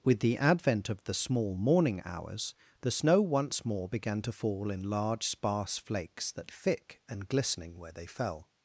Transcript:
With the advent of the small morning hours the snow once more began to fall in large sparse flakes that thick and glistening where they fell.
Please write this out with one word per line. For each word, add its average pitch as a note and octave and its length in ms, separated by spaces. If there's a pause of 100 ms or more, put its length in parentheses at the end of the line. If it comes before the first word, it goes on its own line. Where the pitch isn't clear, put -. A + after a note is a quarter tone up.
With B2 180
the A#2 180
advent C#3 500
of G#2 140
the G2 100
small A2 420
morning A#2 500
hours F2 500 (240)
the B2+ 100
snow D#3+ 320
once C#3+ 420
more G2 240
began G#2 360
to A#2+ 80
fall G2+ 400
in F#2+ 180
large G#2+ 360
sparse G#2 520
flakes - 540
that - 200
thick - 640
and G2 180
glistening F2 500
where E2 140
they E2 140
fell. F2 420 (160)